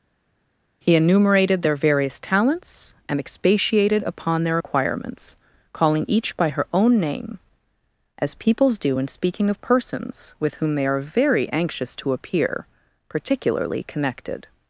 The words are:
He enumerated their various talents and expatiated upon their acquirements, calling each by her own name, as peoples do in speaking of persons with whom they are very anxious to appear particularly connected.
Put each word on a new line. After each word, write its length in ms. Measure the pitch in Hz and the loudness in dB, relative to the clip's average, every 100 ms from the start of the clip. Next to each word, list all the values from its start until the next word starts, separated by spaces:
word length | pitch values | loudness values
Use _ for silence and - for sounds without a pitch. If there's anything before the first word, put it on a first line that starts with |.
| _ _ _ _ _ _ _ _ | _ _ _ _ _ _ _ _
He 120 | - 165 | 2 4
enumerated 640 | 165 196 202 196 190 185 | 6 4 4 4 4 2
their 140 | 160 143 | 2 2
various 420 | 151 143 135 - | 2 2 0 -4
talents 760 | - 190 240 339 - - - _ - | 0 2 2 0 -6 -14 -16 _ -4
and 120 | 143 | -4
expatiated 840 | - - 185 208 - 214 202 208 | -4 0 2 2 2 2 2 0
upon 400 | - - - 165 | -2 -6 -2 0
their 160 | 165 | 0
acquirements, 800 | 165 - 139 131 - - - - - _ _ _ | -2 0 -2 0 -4 -8 -12 -18 -20 _ _ _
calling 320 | - 156 156 - | 0 2 2 2
each 300 | 214 - - | 0 0 -2
by 140 | 160 | -2
her 160 | 139 - | 0 -2
own 300 | 185 233 233 | 2 4 4
name, 380 | 156 143 - - _ _ _ _ _ _ _ - | 0 -4 -10 -14 _ _ _ _ _ _ _ -6
as 160 | 143 | -6
peoples 420 | - 220 226 269 220 | 0 0 4 2 2
do 220 | 143 131 | 0 0
in 100 | 135 | -2
speaking 420 | - 185 - 202 | -2 -4 0 -2
of 120 | 202 | -2
persons 760 | - 247 - - - - - _ | 2 0 2 -8 -8 -12 -20 _
with 180 | 151 - | -4 -2
whom 200 | 156 147 | -2 0
they 100 | 135 | 0
are 140 | 139 | -2
very 480 | 143 - 285 170 123 | -2 0 2 2 0
anxious 480 | 151 170 - 127 - | -2 -2 -4 -8 -6
to 160 | 139 | -4
appear 560 | 131 - 151 123 - - _ _ _ _ | -4 -2 -2 0 -4 -10 _ _ _ _
particularly 760 | - - 269 - - 78 - | -6 -2 0 0 0 -2 -4
connected. 640 | - 147 139 120 - - - _ | -6 -4 -4 -4 -10 -10 -12 _